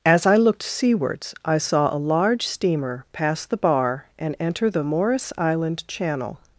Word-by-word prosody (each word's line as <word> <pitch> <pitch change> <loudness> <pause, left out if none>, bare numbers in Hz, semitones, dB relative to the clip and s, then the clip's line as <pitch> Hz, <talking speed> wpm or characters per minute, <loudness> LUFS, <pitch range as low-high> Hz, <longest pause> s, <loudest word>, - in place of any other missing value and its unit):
As 170 +2 +6
I 195 +1 +7
looked 220 -1 +4
seawards, 240 -4 -1
I 160 -1 +2
saw 150 -2 +2
a 145 - -2
large 170 +11 +1
steamer 135 -8 -2
pass 155 0 -2
the 230 - -4
bar 135 -7 +1
and 155 -2 -4
enter 170 +7 0
the 165 -6 -1
Morris 190 - -1
Island 165 -1 -1
channel. 150 -9 -5
165 Hz, 165 wpm, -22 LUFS, 150-195 Hz, -, I